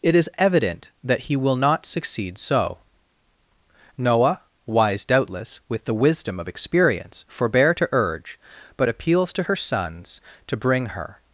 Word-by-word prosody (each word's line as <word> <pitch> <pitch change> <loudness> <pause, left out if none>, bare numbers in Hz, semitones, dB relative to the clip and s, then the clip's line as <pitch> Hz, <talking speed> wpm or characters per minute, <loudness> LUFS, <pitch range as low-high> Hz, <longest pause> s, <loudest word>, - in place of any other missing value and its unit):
It 165 0 +3
is 170 -2 +5
evident 170 - +1
that - - 0
he 145 - -3
will 135 -1 +1
not 140 +5 +2
succeed 105 - -2
so - - 0 1.2
Noah, 125 +7 +2 0.2
wise 110 -3 +1
doubtless 130 0 0
with 115 -2 -6
the 115 - -2
wisdom 135 - +1
of 85 - -9
experience, 170 - 0
forbear - - +3
to - - 0
urge - - -2 0.4
but 130 -3 +2
appeals 170 +10 0
to 190 - -2
her 200 +3 -1
sons 85 - -2 0.2
to - - -4
bring 130 +2 0
her. - - -11
130 Hz, 150 wpm, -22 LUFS, 110-165 Hz, 1.2 s, is